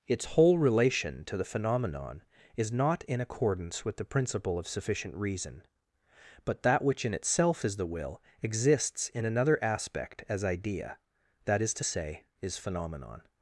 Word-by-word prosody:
Its - - 0
whole 170 +2 +7
relation 120 - +3
to - - -5
the - - -2
phenomenon 110 - -3 0.3
is 110 -1 -1
not 145 +8 +2
in 125 -4 -3
accordance 90 -8 -2
with - - -4
the - - -5
principle 120 -9 -1
of 85 - -7
sufficient - - -4
reason. 100 -1 -5 0.8
But - - -4
that - - +5
which 135 -2 +1
in 110 - -1
itself 170 - +3
is 100 - 0
the 95 -3 -3
will 85 0 -8 0.2
exists 115 +5 +2
in 115 -1 -4
another 125 +7 +3
aspect 110 -1 -3
as 105 -1 -3
idea; 95 +1 -4 0.5
that 105 +1 +2
is 110 0 +2
to - - -5
say, 75 0 -3 0.2
is 95 -1 -4
phenomenon. 85 -8 -7
110 Hz, 160 wpm, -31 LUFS, 90-125 Hz, 0.8 s, whole